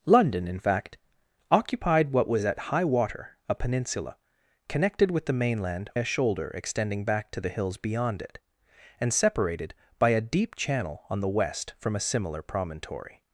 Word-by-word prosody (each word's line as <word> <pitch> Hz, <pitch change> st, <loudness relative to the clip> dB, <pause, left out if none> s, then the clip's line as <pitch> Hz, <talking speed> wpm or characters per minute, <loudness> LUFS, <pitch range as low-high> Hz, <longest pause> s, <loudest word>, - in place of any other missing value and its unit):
London, 95 Hz, -, +7 dB
in 90 Hz, +1 st, -5 dB
fact, -, -, 0 dB, 0.5 s
occupied 165 Hz, -, +4 dB
what 130 Hz, -, +4 dB
was 110 Hz, -2 st, +1 dB
at 100 Hz, -1 st, -2 dB
high 170 Hz, +5 st, +3 dB
water 120 Hz, -8 st, -1 dB
a -, -, +2 dB
peninsula, 125 Hz, 0 st, -3 dB, 0.5 s
connected 195 Hz, +5 st, +3 dB
with 160 Hz, -2 st, -1 dB
the 140 Hz, -, +2 dB
mainland 105 Hz, -6 st, -2 dB
a 120 Hz, -, +1 dB
shoulder 115 Hz, -5 st, 0 dB
extending 100 Hz, -2 st, -3 dB
back 105 Hz, -1 st, -1 dB
to -, -, -6 dB
the 90 Hz, -, -3 dB
hills 95 Hz, +1 st, -4 dB
beyond 115 Hz, -2 st, -2 dB
it, -, -, -12 dB, 0.6 s
and 120 Hz, -1 st, +1 dB
separated 100 Hz, -, +2 dB, 0.2 s
by 115 Hz, -, +6 dB
a 110 Hz, -1 st, +4 dB
deep 170 Hz, -, -1 dB
channel 125 Hz, -, -2 dB
on 100 Hz, +1 st, -2 dB
the 95 Hz, -, -1 dB
west 100 Hz, +3 st, -1 dB
from 110 Hz, -3 st, -2 dB
a 100 Hz, -, -2 dB
similar 85 Hz, -, -1 dB
promontory. 85 Hz, -6 st, -7 dB
115 Hz, 165 wpm, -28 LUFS, 100-135 Hz, 0.6 s, London